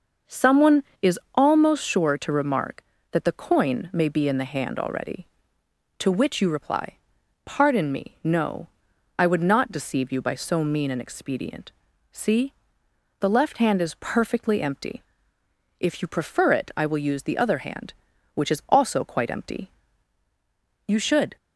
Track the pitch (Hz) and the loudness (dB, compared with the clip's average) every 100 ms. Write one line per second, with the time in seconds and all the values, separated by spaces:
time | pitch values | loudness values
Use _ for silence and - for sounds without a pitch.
0 | _ _ _ - 262 269 302 294 - _ | _ _ _ 2 4 6 6 4 2 _
1 | 185 175 _ - 277 311 311 302 - 196 | 0 0 _ 2 4 6 4 2 -2 0
2 | 156 143 - 147 143 135 - - _ _ | 0 0 -2 -2 0 -2 -4 -12 _ _
3 | _ - - - - 349 151 123 175 175 | _ -2 -2 -4 0 2 2 -2 -4 -2
4 | 156 151 143 135 131 139 127 - - - | 0 0 0 0 -2 -4 -4 -4 -6 -6
5 | - - - _ _ _ _ _ _ _ | -8 -10 -14 _ _ _ _ _ _ _
6 | 196 185 285 - 190 151 - - - _ | -2 0 -2 0 -2 -2 -4 -6 -6 _
7 | _ _ _ _ - - 294 240 147 135 | _ _ _ _ -14 0 2 2 0 -4
8 | - _ 160 165 151 - 165 _ _ _ | -8 _ -2 0 -2 -6 -14 _ _ _
9 | _ - 175 175 175 220 262 151 - 135 | _ 0 2 2 4 2 2 -6 -4 -4
10 | 131 131 127 131 - 170 151 151 139 127 | -2 -2 -4 -6 -2 -2 0 -2 -2 -4
11 | - - - 127 85 82 - _ _ _ | -8 -14 -8 -6 -6 -12 -18 _ _ _
12 | _ - - 226 277 _ _ _ _ _ | _ -6 0 0 -2 _ _ _ _ _
13 | _ _ 196 233 302 - 226 196 165 - | _ _ 2 2 2 0 2 2 -2 -6
14 | - 233 226 240 - 208 143 139 - - | -2 0 0 -2 0 -2 -2 -6 -10 -12
15 | _ _ _ _ _ _ _ _ 175 - | _ _ _ _ _ _ _ _ -6 -4
16 | 170 - 156 - 349 123 - - 151 151 | -6 -6 -2 0 2 2 0 -4 -2 -2
17 | 143 143 - - 226 147 - - - _ | -2 -4 -4 -2 0 -2 -4 -12 -14 _
18 | _ _ _ - 147 151 - 269 262 - | _ _ _ -6 -2 -2 4 4 4 -2
19 | - - 117 - - - 196 _ _ _ | -2 -4 -4 -6 -8 -10 -12 _ _ _
20 | _ _ _ _ _ _ _ _ - 214 | _ _ _ _ _ _ _ _ -2 -2
21 | - 302 180 - _ | 2 2 2 -6 _